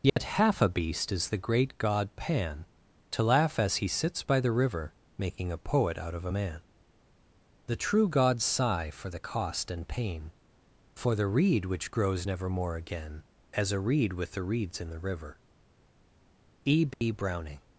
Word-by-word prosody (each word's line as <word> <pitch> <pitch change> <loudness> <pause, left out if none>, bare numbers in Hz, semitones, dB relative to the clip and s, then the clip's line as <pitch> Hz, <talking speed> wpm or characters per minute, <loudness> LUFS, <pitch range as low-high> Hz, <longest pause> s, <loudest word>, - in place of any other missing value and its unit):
Yet 140 +1 +5
half 210 -1 +3
a - - +7
beast 85 +3 -1
is 95 -1 0
the 105 - -1
great 120 +7 +1
god 105 -1 0
Pan, 80 - -2 0.5
To 115 - +1
laugh 140 +7 +5
as 100 -3 +3
he 100 - 0
sits 160 - 0
by 135 -2 +4
the 125 -2 +2
river, 115 -10 0 0.2
Making 90 -1 -4
a 85 - -4
poet - - +1
out 85 +1 -6
of 85 +1 -7
a 90 - -3
man: 90 -4 -3 1.0
The 120 - -1
true 210 - +3
gods 130 -6 +4
sigh 100 -12 +2
for - - -10
the - - -8
cost - - -3
and 85 0 -8
pain, 85 -10 -5 0.6
For 120 -3 0
the 105 -1 +1
reed 130 - +4
which 95 -3 -3
grows 95 -4 0
nevermore 90 -2 -2
again 80 -2 -9 0.3
As 100 -1 +1
a 100 - +1
reed 115 0 +2
with 90 0 -5
the 95 -1 -4
reeds 105 -2 -3
in 85 -2 -7
the 80 - -9
river." 80 -5 -7 1.3
E 155 +3 +6
B 125 -5 -2
Browning. 85 -9 -4
100 Hz, 175 wpm, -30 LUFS, 85-120 Hz, 1.3 s, a